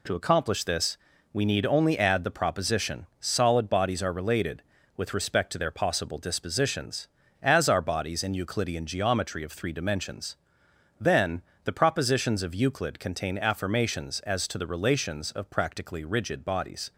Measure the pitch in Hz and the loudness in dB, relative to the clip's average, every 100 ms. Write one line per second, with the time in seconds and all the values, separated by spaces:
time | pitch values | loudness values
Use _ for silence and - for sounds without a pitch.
0 | - 87 - 165 131 95 - 85 - - | -4 -4 4 4 4 -2 0 0 0 -4
1 | _ _ _ 101 104 104 101 147 160 160 | _ _ _ 0 2 2 4 4 4 4
2 | 98 95 87 - 87 85 90 110 - 64 | 4 4 0 -2 -2 0 0 0 0 -6
3 | - _ - - 120 120 107 98 95 90 | -12 _ -4 4 6 4 4 2 2 0
4 | 95 90 95 117 82 - _ _ _ - | -2 0 2 2 2 -4 _ _ _ -6
5 | 95 - - 107 92 87 82 - 95 - | -2 -2 2 0 0 -2 -4 0 -2 0
6 | 80 78 87 - 87 87 135 - 69 - | -4 -6 -4 -6 -4 0 0 -2 -8 -12
7 | - _ _ _ 135 160 151 95 85 80 | -14 _ _ _ 4 6 6 2 2 -2
8 | 78 82 95 92 87 - 90 82 80 92 | -2 -4 -2 -2 -2 -2 -2 -4 -6 -2
9 | 107 117 92 82 76 - 87 80 92 98 | 2 2 0 -6 -10 -8 -8 -4 -2 -2
10 | - 62 - - _ _ _ _ _ _ | -4 -10 -12 -14 _ _ _ _ _ _
11 | 113 160 92 85 _ _ - - 165 160 | 4 4 4 -2 _ _ -6 2 2 4
12 | 123 131 - 104 92 87 131 - 80 - | 2 2 2 0 -2 0 0 0 -6 -4
13 | 92 87 95 95 110 104 98 117 113 - | -8 -4 -4 0 -2 -2 0 0 0 -2
14 | 69 - - 95 - - 85 85 107 143 | -6 -8 -4 -4 -2 -6 -4 0 0 0
15 | - 76 80 - 101 - 82 - - 85 | -2 -6 -8 -8 -4 -2 -2 -4 -8 -8
16 | 78 113 104 73 95 92 82 50 - | -4 -4 -2 -6 -4 -4 -4 -10 -12